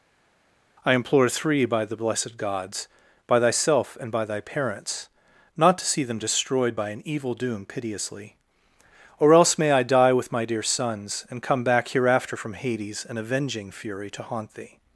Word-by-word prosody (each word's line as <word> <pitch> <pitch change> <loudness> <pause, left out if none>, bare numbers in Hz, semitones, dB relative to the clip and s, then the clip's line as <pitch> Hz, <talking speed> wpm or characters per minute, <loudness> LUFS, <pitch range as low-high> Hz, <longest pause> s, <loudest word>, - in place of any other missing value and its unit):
I 130 - +5
implore 125 +1 +4
three 145 +1 +1
by 115 -2 0
the 110 +1 -9
blessed 115 +2 -2
gods, 100 -1 -6 0.4
by 120 -1 +4
thyself 120 -2 +2
and 115 - -9
by 115 -1 -2
thy 105 -1 -6
parents, - - -5 0.5
not 180 +3 +6
to - - -6
see 150 - +1
them 120 -3 -6
destroyed 120 +2 0
by 105 -1 -4
an 105 +4 -12
evil 150 -6 -5
doom 115 -5 -6
piteously; 110 -4 -8 0.8
or 150 +1 +8
else 175 +1 +8
may 155 -3 +2
I 135 -2 +5
die 130 +1 +5
with 125 -2 0
my 115 -2 -2
dear 115 -2 -4
sons 110 -6 -2
and 125 -2 -10
come 130 +1 0
back 120 -1 +2
hereafter 130 -1 +2
from 115 - -9
Hades 105 +1 -6
an 120 - -9
avenging 115 -3 -4
Fury 100 -2 -10
to - - -10
haunt 110 -3 -9
thee." - - -16
120 Hz, 175 wpm, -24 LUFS, 110-130 Hz, 0.8 s, or